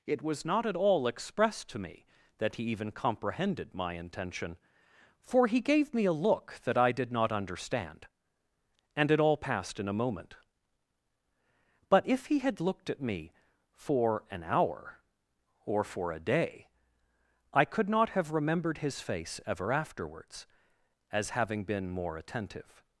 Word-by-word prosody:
It 150 - -1
was 155 0 -3
not 210 +8 +2
at 210 -4 -1
all 180 -7 +4
expressed 215 - 0
to - - -8
me 90 -5 -12 0.3
that 110 - -1
he 120 - -5
even 110 -2 -3
comprehended 120 - -2
my 90 -1 -3
intention, 85 0 -8 0.6
for 250 0 +5
he 250 +2 +2
gave 295 +3 +4
me 225 -3 +2
a 180 - +5
look 165 +8 +1
that - - 0
I 125 0 +7
did 125 -1 -3
not 115 -1 +2
understand, 95 -5 -5 0.9
and 150 0 +4
it 155 - +7
all 155 -1 +6
passed 110 -9 -4
in 100 - -3
a 100 +2 -2
moment. 125 +2 -3 1.5
But 195 -1 +7
if 260 +2 +1
he 300 -2 +3
had 270 -8 -1
looked 185 +2 -2
at - - -4
me 90 - -5 0.4
for 115 -7 +1
an 95 -4 -8
hour 80 - 0 0.6
or 105 -1 +1
for 90 -3 -5
a 80 - -8
day, 80 - 0 0.9
I 140 +1 +7
could 225 +5 -1
not 220 +1 +5
have 185 -5 -1
remembered 160 +1 0
his 145 -4 -3
face 85 -8 -5
ever - - -3
afterwards, - - -5 0.6
as 105 -1 -1
having 110 -4 -1
been 100 -3 -3
more 90 -3 -5
attentive. 80 - -10
125 Hz, 155 wpm, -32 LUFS, -, 1.5 s, I